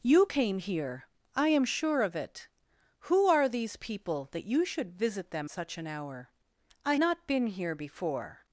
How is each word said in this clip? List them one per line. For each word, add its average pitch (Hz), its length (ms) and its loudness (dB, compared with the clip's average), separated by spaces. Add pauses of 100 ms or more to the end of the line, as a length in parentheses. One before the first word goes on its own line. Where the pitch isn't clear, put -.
"'You 311 220 6
came 220 340 0
here. 151 480 -4 (280)
I 294 140 2
am 294 160 4
sure 302 360 0
of 180 140 0
it. - 320 -8 (540)
Who 392 260 4
are 294 200 6
these 233 300 -4
people, 156 540 -6
that - 140 -8
you 285 200 2
should 226 280 -6
visit 196 380 -4
them 147 180 -4
such - 280 -8
an 160 100 -8
hour?' 143 420 -10 (560)
"'I 294 120 2
not 330 300 0
been 262 200 0
here 180 280 -4
before. 143 760 -6